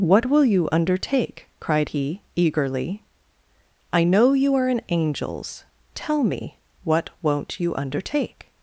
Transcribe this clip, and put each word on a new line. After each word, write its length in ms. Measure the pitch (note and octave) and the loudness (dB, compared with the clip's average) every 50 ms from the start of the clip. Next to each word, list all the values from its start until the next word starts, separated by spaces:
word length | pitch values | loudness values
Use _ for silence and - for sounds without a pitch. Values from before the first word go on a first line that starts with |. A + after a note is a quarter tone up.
"What 240 | G3+ D#3 F3+ A3 A#3 | 4 4 4 4 4
will 180 | B3+ C#4 D4+ D4 | 4 2 4 4
you 240 | A#3+ G3+ F#3 E3 - | 4 4 2 2 2
undertake?" 760 | - E3 E3 F3 F3+ F#3+ - - C#4 C4+ G3 - - - - _ _ _ | 0 0 2 0 0 -2 -2 -2 -2 -2 -2 -2 -8 -20 -20 _ _ _
cried 300 | - - D#3 D3+ D3+ | -4 -2 0 0 0
he, 360 | - - C#3+ C#3 C#3 F3 G#3 _ _ _ | -2 -2 -4 -2 -2 -4 -8 _ _ _
eagerly, 640 | F3 F3 D#3+ D3+ D#3 C#3 C3+ C3 C3 B2+ D3 G3 G#3 _ _ _ _ _ _ _ _ _ _ _ _ _ _ _ _ _ _ | 0 0 2 2 0 -2 0 -2 -4 -4 -4 -6 -10 _ _ _ _ _ _ _ _ _ _ _ _ _ _ _ _ _ _
"I 120 | - E3+ E3+ | 0 2 4
know 280 | F3 F#3 G3+ A#3 C4 | 4 4 6 4 4
you 220 | C#4 C4+ C4+ C#4 C4+ | 4 2 2 2 2
are 140 | C4 B3+ B3+ | 2 0 0
an 120 | B3+ - - - | -2 -2 -2 -2
angels! 760 | F3 E3+ D#3+ D#3 C#3+ - - - E2+ D2 - - - - - _ _ _ _ _ | -2 0 0 0 -2 -4 -6 -6 -6 -8 -10 -12 -14 -18 -20 _ _ _ _ _
tell 300 | _ - - - D4+ D4+ | _ -12 -4 -2 0 0
me, 340 | C4+ F#3+ C3+ - - D3+ _ _ _ _ _ _ - | 0 0 -2 -2 -8 -12 _ _ _ _ _ _ -2
what 260 | E3 D#3 E3 D#3+ - _ _ | 0 0 0 0 -6 _ _
won't 380 | - D3+ D3 D3 - - - - | -2 0 0 0 -4 -8 -8 -4
you 160 | F3 F3 - | -4 -4 -2
undertake?" 800 | - C#3+ C3+ C#3+ F3+ G3 - - D4 A#3 - _ _ - _ _ _ | -4 -4 -4 -6 -6 -6 -2 -2 -2 -2 -4 _ _ -20 _ _ _